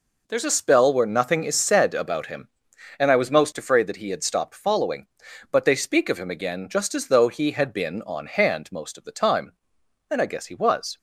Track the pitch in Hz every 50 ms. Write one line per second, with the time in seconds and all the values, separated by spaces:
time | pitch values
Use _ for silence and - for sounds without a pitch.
0 | _ _ _ _ _ _ 220 233 269 302 - - _ - 143 123 123 143 135 127
1 | 113 107 104 120 123 - 175 160 160 143 147 - - - 208 196 131 87 - -
2 | - 175 85 78 76 - - 71 64 _ _ _ _ _ _ _ - - - _
3 | 139 139 135 123 127 127 143 151 151 147 - - - - 135 120 107 92 98 92
4 | 107 98 92 85 - - - 92 78 _ - - - 196 214 196 131 87 76 71
5 | - _ _ _ _ - - - - _ - - - 151 135 - - - 277 330
6 | 330 - 131 - 92 90 90 80 95 90 87 92 95 92 - 196 202 - - -
7 | - - 135 120 120 120 - - 151 147 143 - 143 135 - 101 87 78 85 107
8 | - - 85 76 73 - - - 208 147 90 76 - - 98 82 76 - - -
9 | _ - _ - - 214 151 90 69 69 _ _ _ _ _ _ _ _ _ _
10 | _ _ 311 247 160 - - - - - - 123 190 233 - - - - - _